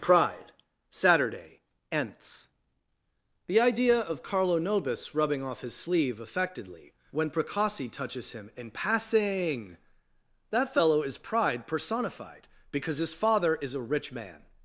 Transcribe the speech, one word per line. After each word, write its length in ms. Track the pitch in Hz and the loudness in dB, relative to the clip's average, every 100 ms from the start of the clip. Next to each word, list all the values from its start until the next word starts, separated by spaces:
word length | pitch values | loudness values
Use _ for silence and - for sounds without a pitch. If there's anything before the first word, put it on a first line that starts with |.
PRIDE 500 | - 180 123 - - _ _ _ _ | 6 4 4 -2 -18 _ _ _ _
Saturday, 680 | - 180 165 123 104 82 - _ _ _ | 2 4 4 2 -4 -14 -20 _ _ _
nth. 560 | 156 117 - - - - _ _ _ _ _ _ _ _ _ - | -4 -4 -8 -20 -20 -20 _ _ _ _ _ _ _ _ _ 2
The 120 | 202 | 4
idea 400 | 247 220 247 240 | 4 4 4 4
of 220 | 180 156 | 2 -6
Carlo 360 | - 190 185 170 | -2 0 2 2
Nobis 560 | 170 208 135 117 - | 2 0 0 -2 -2
rubbing 300 | 151 151 139 | 0 0 0
off 160 | 135 120 | -4 -8
his 160 | 123 - | -4 -2
sleeve 460 | - 175 135 110 | 2 2 2 -2
affectedly, 720 | 110 180 185 127 92 85 73 _ _ | -6 -2 -2 -4 -12 -16 -18 _ _
when 220 | 147 156 | -4 -2
Precossi 580 | 160 156 202 208 - 120 | -2 -2 0 0 0 -4
touches 420 | - 131 131 - | -6 -8 -6 -6
him 200 | 113 104 - | -8 -14 -14
in 140 | 117 | -12
passing! 1040 | - 185 220 - 220 208 190 175 131 98 85 _ _ _ _ _ _ _ | -6 -2 0 2 2 2 -2 -2 -2 -8 -18 _ _ _ _ _ _ _
That 220 | 220 262 | -2 2
fellow 300 | - 160 151 | 4 4 4
is 140 | 139 123 | 0 -6
pride 500 | - 226 175 123 - | -2 0 2 0 -4
personified 800 | 156 - 233 220 - 90 76 - - - | -2 0 0 -4 -6 -14 -16 -20 -20 -6
because 260 | 143 160 143 | -6 -2 0
his 160 | 160 | 0
father 420 | - 220 220 170 160 | 2 2 4 2 0
is 120 | 135 | -2
a 60 | 135 | -6
rich 320 | 117 147 - | -2 -4 -4
man. 340 | 123 98 78 - - | -10 -12 -16 -20 -20